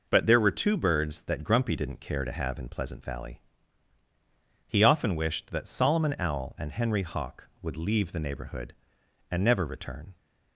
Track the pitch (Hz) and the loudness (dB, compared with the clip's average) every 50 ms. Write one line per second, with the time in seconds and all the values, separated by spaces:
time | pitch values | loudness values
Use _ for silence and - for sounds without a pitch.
0 | _ _ 101 98 - 98 117 120 107 104 - - - 208 214 - - 90 82 76 | _ _ 2 4 6 6 6 6 6 4 2 2 0 2 2 2 2 2 4 2
1 | 78 76 76 - _ - 80 69 76 - 110 127 127 - 82 - 73 64 67 65 | 2 -2 -4 -8 _ -4 -4 -4 2 2 2 2 4 0 -2 -2 -2 -6 -6 -10
2 | - - 76 69 65 62 60 78 69 65 65 - 64 60 - - 67 64 71 57 | -6 -4 -4 -2 -2 -4 -4 -4 -4 -4 -4 -4 -8 -8 -6 -6 -6 -6 -8 -10
3 | - - 62 60 57 60 58 - _ _ _ _ _ _ _ _ _ _ _ _ | -8 -8 -8 -8 -8 -10 -12 -16 _ _ _ _ _ _ _ _ _ _ _ _
4 | _ _ _ _ _ _ _ _ _ _ _ _ _ _ - 101 104 120 151 - | _ _ _ _ _ _ _ _ _ _ _ _ _ _ 4 6 6 6 6 4
5 | - 113 87 78 80 80 80 - - - - 78 - - - - 123 135 165 165 | 2 -2 0 0 0 -2 -2 -4 -8 -4 -6 -4 -4 -4 -2 0 2 2 2 2
6 | 160 147 - - 90 82 73 69 65 - - - 82 73 73 107 120 113 107 101 | 0 0 -2 -2 -2 -2 -2 -2 -4 -8 -8 -8 -8 -6 -4 -2 -2 0 0 0
7 | 92 - - 85 67 62 - - - _ _ _ - 82 69 76 85 95 113 107 | -2 -2 -4 -6 -6 -6 -10 -18 -20 _ _ _ -6 -6 -4 -4 -2 0 2 0
8 | 98 85 - 82 78 71 69 67 67 67 - 64 60 - - _ _ _ _ _ | 0 0 -2 -4 -4 -4 -4 -6 -8 -8 -8 -8 -8 -8 -12 _ _ _ _ _
9 | _ _ _ _ _ _ 90 90 95 113 123 98 85 67 69 - - - 65 69 | _ _ _ _ _ _ -2 2 4 4 4 2 0 -4 -4 -8 -8 -10 -10 -10
10 | 76 - 90 _ _ _ _ _ _ _ _ | -12 -16 -18 _ _ _ _ _ _ _ _